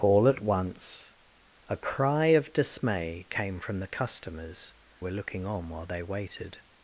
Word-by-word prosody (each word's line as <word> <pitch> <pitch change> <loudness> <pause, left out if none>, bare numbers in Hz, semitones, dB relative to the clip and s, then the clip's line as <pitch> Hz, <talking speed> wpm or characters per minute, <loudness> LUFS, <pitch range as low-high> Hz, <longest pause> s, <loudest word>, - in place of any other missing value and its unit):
All 100 +4 +8
at 135 -1 +5
once 95 -4 0 0.6
a - - -1
cry 145 +3 +2
of 155 -2 +6
dismay 95 - +2
came 95 -4 -2
from 95 +2 -5
the 95 - -6
customers 80 -2 -3 0.3
were 90 +1 -6
looking 95 -1 -5
on 100 -5 -4
while 80 0 -9
they 90 0 -5
waited. 95 +1 -6
95 Hz, 150 wpm, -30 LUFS, 90-110 Hz, 0.6 s, All